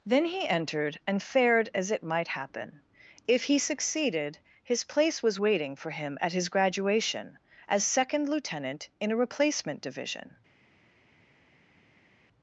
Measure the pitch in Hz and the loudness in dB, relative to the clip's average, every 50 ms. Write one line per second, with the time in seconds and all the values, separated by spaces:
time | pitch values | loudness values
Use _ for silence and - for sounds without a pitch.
0 | _ 202 240 277 339 330 359 381 349 - 180 165 165 - - 151 151 147 147 - | _ 4 4 4 4 2 -2 -2 0 0 0 0 0 -2 -2 -2 -2 -2 -4 -4
1 | _ - 196 196 - - - 269 247 240 233 226 220 220 - 196 185 190 220 - | _ -2 -2 -2 -2 2 4 4 6 6 6 4 2 2 -2 -4 -2 0 -2 -4
2 | - 165 160 170 170 - - 139 135 - - 113 117 - - 147 _ _ _ _ | -2 0 0 0 0 -2 -4 -6 -8 -8 -8 -10 -10 -10 -14 -20 _ _ _ _
3 | - - - - _ - 240 254 - - 285 277 - - 302 - - - - 320 | -20 -20 -20 -8 _ 2 2 2 4 2 2 2 2 0 -2 -2 -4 -4 -2 0
4 | 311 247 165 156 147 147 160 - _ _ _ _ _ - 247 233 - - - 294 | 0 0 0 0 -4 -4 -6 -10 _ _ _ _ _ -2 -2 -2 -2 0 2 4
5 | 311 330 294 - - 226 202 190 202 214 214 170 151 135 139 - - 160 147 160 | 4 4 2 2 0 0 2 4 2 2 2 2 0 -4 -6 -8 -10 -10 -8 -6
6 | 151 143 143 - 175 170 175 185 175 175 - 196 190 190 180 196 196 196 202 226 | -6 -6 -2 -2 -2 0 0 -2 -2 0 2 2 2 2 2 0 0 2 2 2
7 | 208 - - 110 104 - - - _ _ - - - - - 202 - - - 262 | 0 0 -4 -6 -10 -12 -18 -20 _ _ -20 -20 -4 0 0 0 2 2 2 0
8 | 262 254 - 294 294 277 302 302 - - 170 147 139 131 139 160 - - _ _ | 0 2 0 -2 0 0 -2 -2 -2 -4 -6 -4 -4 -6 -6 -8 -12 -18 _ _
9 | 214 214 220 226 247 233 - - 285 302 285 - - 160 139 - - 139 131 135 | -4 -2 0 0 0 -2 2 2 2 2 2 -2 -6 -6 -8 -8 -8 -10 -8 -8
10 | 127 - - - - - - _ _ _ _ _ _ _ _ _ _ _ _ _ | -8 -8 -8 -10 -12 -16 -20 _ _ _ _ _ _ _ _ _ _ _ _ _
11 | _ _ _ _ _ _ _ _ _ _ _ _ _ _ _ _ _ _ _ _ | _ _ _ _ _ _ _ _ _ _ _ _ _ _ _ _ _ _ _ _
12 | _ _ _ _ _ _ _ _ | _ _ _ _ _ _ _ _